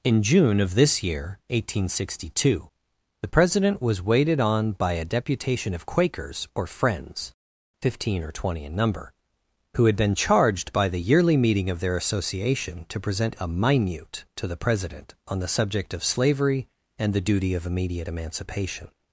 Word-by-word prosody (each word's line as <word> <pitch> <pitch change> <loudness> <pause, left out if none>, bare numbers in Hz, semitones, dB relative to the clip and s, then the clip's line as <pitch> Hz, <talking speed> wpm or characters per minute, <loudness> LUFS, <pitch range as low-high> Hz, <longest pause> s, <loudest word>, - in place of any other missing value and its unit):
In 110 -4 +4
June 135 - +5
of 95 -3 0
this 145 +2 +6
year 85 +2 -5
(eighteen 110 -4 -1
sixty - - -4
two) - - +2 0.5
the - - -6
President 190 0 +3
was 110 -6 0
waited 135 - +3
on 110 -2 +2
by 90 -3 -1
a 80 -1 -4
deputation 120 - -2
of 85 -2 -11
Quakers, 175 - -2
or - - -2
Friends, - - -3 0.5
fifteen 110 -8 -2
or 75 - -9
twenty 80 -2 -5
in 75 +4 -11
number, 110 0 -2 0.6
who 120 - +5
had 110 -3 +4
been 105 -3 +2
charged 100 -1 +3
by 100 -1 +2
the 90 -1 -4
Yearly 160 - +5
Meeting 110 -7 +2
of 90 -2 -4
their 90 -1 0
association 95 - -2
to - - -6
present 105 +2 -2
a 95 - -4
"minute" 95 - 0
to - - -5
the 85 - -7
President 100 -3 -3
on 95 -1 -4
the 90 - -2
subject 105 -4 -1
of 90 - -7
slavery 135 0 +2 0.3
and 105 -1 0
the 100 -1 -2
duty 95 -3 +1
of 90 -1 -5
immediate 90 -1 -4
emancipation. 85 +3 -6
100 Hz, 170 wpm, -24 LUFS, 90-120 Hz, 0.6 s, this